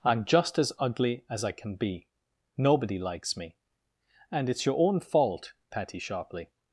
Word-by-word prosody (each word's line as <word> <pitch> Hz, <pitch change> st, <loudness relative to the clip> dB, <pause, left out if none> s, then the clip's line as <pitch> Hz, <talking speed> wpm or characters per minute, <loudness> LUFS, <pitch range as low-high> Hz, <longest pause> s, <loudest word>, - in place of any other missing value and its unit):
I'm 115 Hz, -3 st, +3 dB
just 170 Hz, +5 st, +4 dB
as 150 Hz, -5 st, +3 dB
ugly 125 Hz, -1 st, 0 dB
as 115 Hz, -2 st, -4 dB
I 105 Hz, -, 0 dB
can 100 Hz, +2 st, -10 dB
be. 95 Hz, -3 st, -4 dB, 0.5 s
Nobody 135 Hz, -8 st, +4 dB
likes 90 Hz, -2 st, -4 dB
me 85 Hz, -2 st, -11 dB, 0.8 s
and" 135 Hz, -4 st, -1 dB
"It's 125 Hz, 0 st, -1 dB
your 135 Hz, -1 st, +2 dB
own 180 Hz, +3 st, +5 dB
fault!" -, -, +1 dB, 0.2 s
Patty -, -, -6 dB
sharply. -, -, -7 dB
120 Hz, 160 wpm, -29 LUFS, 100-140 Hz, 0.8 s, own